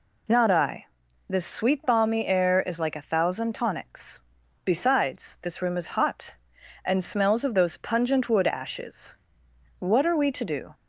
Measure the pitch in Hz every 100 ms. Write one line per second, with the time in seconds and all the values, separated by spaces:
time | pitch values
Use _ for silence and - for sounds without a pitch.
0 | _ _ - 240 226 175 139 117 - _
1 | _ _ - 185 175 - 233 285 - 226
2 | 220 220 208 185 185 185 - 165 160 151
3 | - 160 170 190 233 220 233 156 - -
4 | - - _ _ _ _ - 170 254 262
5 | 139 - - - 180 - 180 175 175 -
6 | 208 - - - _ _ - - - 190
7 | 180 202 196 226 269 202 175 - - 233
8 | 240 262 240 220 170 131 135 - - -
9 | - - _ _ _ _ _ _ 185 233
10 | 320 330 285 269 190 143 90 -